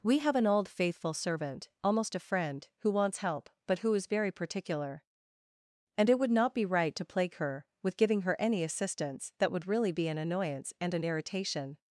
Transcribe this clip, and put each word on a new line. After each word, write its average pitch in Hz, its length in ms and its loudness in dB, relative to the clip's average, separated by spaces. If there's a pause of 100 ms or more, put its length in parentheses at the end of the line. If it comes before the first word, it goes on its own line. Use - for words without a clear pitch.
We 247 140 4
have 294 180 2
an 240 120 4
old 202 200 4
faithful 175 460 -2
servant, 151 560 -4 (140)
almost 214 320 0
a 180 40 -4
friend, 156 480 -4 (120)
who 220 100 0
wants 202 300 0
help, 165 320 -4 (160)
but 185 140 0
who 220 140 0
is 196 120 0
very 208 260 -2
particular; 147 720 -6 (960)
and 214 100 6
it 254 100 6
would 254 140 2
not 233 220 4
be 226 100 0
right 175 320 2
to 175 80 -8
plague 180 320 0
her 143 300 -4 (160)
with 190 160 -2
giving 214 240 4
her 180 180 0
any 214 240 0
assistance 160 760 -6
that 196 120 2
would 180 160 -4
really 208 240 0
be 165 160 -2
an 156 100 -2
annoyance 160 600 -4
and 180 140 -2
an 165 100 -2
irritation." 160 760 -4 (200)